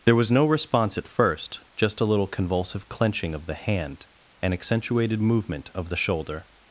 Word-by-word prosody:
There 115 - +7
was 120 0 +3
no 140 +5 +6
response 130 -9 +2
at - - -5
first, - - 0 0.2
just 110 0 +1
a - - +4
little 105 -2 +3
convulsive 95 +1 -3
clenching 105 -8 -1
of 75 +1 -10
the 80 - -5
hand, 85 -4 -4 0.3
an 95 - +1
accentuated 115 +3 0
movement 110 0 0
of 90 -3 -6
the 90 - -4
shoulder. 80 -2 -2
105 Hz, 180 wpm, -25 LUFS, 90-115 Hz, 0.3 s, There